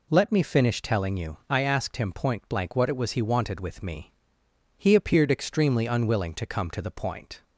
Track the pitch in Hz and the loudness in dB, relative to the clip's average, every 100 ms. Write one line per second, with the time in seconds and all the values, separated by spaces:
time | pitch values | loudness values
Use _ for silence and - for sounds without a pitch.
0 | _ 156 202 202 - 143 123 - - 107 | _ 2 4 0 2 4 2 0 -2 0
1 | 95 95 80 - _ 135 139 139 - - | 0 -2 -4 -8 _ -2 0 -2 -4 -4
2 | 104 - 135 110 _ 107 92 127 123 127 | -6 -2 -4 -4 _ -4 -2 0 0 -2
3 | 120 127 110 120 107 90 92 - 95 78 | -4 -2 0 0 0 -6 -8 -8 -10 -10
4 | - _ _ _ _ _ _ _ 196 208 | -12 _ _ _ _ _ _ _ 4 4
5 | - 170 147 139 - - 147 120 113 117 | 6 2 4 0 -2 0 2 2 0 0
6 | 113 110 85 80 - - 87 - 87 - | 0 0 -2 -6 -6 -4 -4 -6 -8 -6
7 | 98 110 - - _ | -8 -8 -14 -20 _